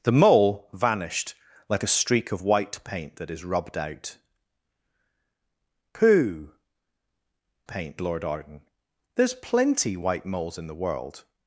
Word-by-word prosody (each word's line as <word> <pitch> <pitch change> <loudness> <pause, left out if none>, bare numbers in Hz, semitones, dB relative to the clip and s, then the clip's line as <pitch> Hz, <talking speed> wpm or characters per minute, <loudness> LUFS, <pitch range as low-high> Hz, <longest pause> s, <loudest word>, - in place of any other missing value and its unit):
The 120 - +3
mole 100 -6 +6
vanished 95 -4 -1 0.3
like - - -1
a - - -2
streak 120 -2 +3
of 95 -3 -5
white 100 0 0
paint 80 -7 -10
that - - -10
is 85 +1 -9
rubbed 90 0 -4
out. - - -8 1.8
"Pooh!" 90 - +4 1.1
paint 75 0 -9
Lord 85 -2 -4
Arden. 75 -1 -8 0.5
"There's 250 +1 +2
plenty 250 - +1
white 90 -1 -3
moles 90 -3 -6
in 80 - -11
the 80 - -12
world." 90 +3 -7
95 Hz, 125 wpm, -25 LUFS, 85-115 Hz, 1.8 s, mole